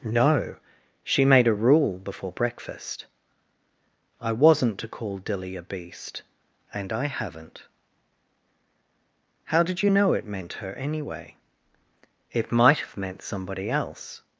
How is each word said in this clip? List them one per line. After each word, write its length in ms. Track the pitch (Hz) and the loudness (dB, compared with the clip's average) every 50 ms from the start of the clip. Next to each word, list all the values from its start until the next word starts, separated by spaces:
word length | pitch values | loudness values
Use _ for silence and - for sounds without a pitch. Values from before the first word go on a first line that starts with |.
| - | -4
'No. 520 | 110 113 117 123 147 156 117 90 92 90 - _ _ _ _ _ _ _ _ _ | 0 2 4 4 6 4 2 0 -4 -10 -14 _ _ _ _ _ _ _ _ _
She 220 | - - - 135 | -2 0 2 6
made 220 | 139 135 127 117 | 6 6 6 6
a 60 | 117 | 4
rule 460 | 107 98 110 123 143 160 147 110 92 92 | 2 4 6 6 6 6 4 0 -2 -4
before 340 | 98 101 95 - - 92 | -8 -10 -8 -6 -8 -8
breakfast 760 | 87 - 120 120 - - - - - - - - - - - _ _ _ _ _ _ _ _ _ _ _ _ _ _ _ _ _ _ _ _ _ _ _ | -2 -2 -2 -2 -2 -8 -12 -12 -12 -12 -12 -14 -14 -14 -16 _ _ _ _ _ _ _ _ _ _ _ _ _ _ _ _ _ _ _ _ _ _ _
I 100 | 120 113 | -4 -4
wasn't 460 | 113 117 139 160 156 - 135 117 101 - | 2 6 6 6 6 6 2 0 0 -4
to 80 | - 110 | -10 -12
call 300 | - - 117 104 98 98 | -10 -8 -6 -6 -6 -6
Dilly 380 | 95 - 101 92 92 92 92 | -4 -4 -4 -4 -4 -6 -8
a 60 | 90 | -8
beast, 600 | 87 _ 98 92 87 90 - - - - - - - _ _ _ _ _ _ _ _ _ - | -8 _ -8 -8 -8 -12 -16 -16 -16 -14 -14 -14 -16 _ _ _ _ _ _ _ _ _ -8
and 180 | 104 101 95 | -8 -4 -4
I 140 | 110 117 139 | -4 -4 -4
haven't. 580 | 143 127 - 120 85 82 82 80 - _ - - _ _ _ _ _ _ _ _ _ _ _ _ _ _ _ _ _ _ _ _ _ _ _ _ _ _ _ _ _ _ _ _ _ _ _ _ | -4 -4 -6 -6 -6 -8 -12 -16 -16 _ -20 -20 _ _ _ _ _ _ _ _ _ _ _ _ _ _ _ _ _ _ _ _ _ _ _ _ _ _ _ _ _ _ _ _ _ _ _ _
How 160 | - 160 165 | 0 2 2
did 220 | 170 170 180 185 | 2 2 0 0
you 80 | - 202 | 0 2
know 260 | 196 202 208 180 123 | 4 4 4 2 2
it 120 | 98 - | 0 -2
meant 280 | 104 101 95 87 85 - | -4 -8 -8 -8 -8 -10
her 200 | - 107 95 - | -8 -8 -8 -8
anyway? 640 | - 131 147 156 156 147 101 82 80 85 - _ _ _ _ _ _ _ _ _ _ _ _ _ _ _ _ _ _ _ _ | -6 -6 -6 -4 -6 -6 -8 -8 -10 -12 -14 _ _ _ _ _ _ _ _ _ _ _ _ _ _ _ _ _ _ _ _
It 180 | - 120 107 - | -4 -4 -2 0
might 280 | 120 120 120 131 151 - | 2 6 6 6 6 4
have 160 | - - - | -4 -12 -8
meant 260 | 104 98 95 90 - | -8 -6 -6 -8 -10
somebody 480 | - - - 98 92 90 98 95 98 107 | -10 -8 -6 -6 -6 -6 -6 -6 -4 -2
else.' 520 | 131 151 113 76 78 - - - - - _ _ _ | -2 -2 -4 -4 -8 -14 -16 -16 -18 -18 _ _ _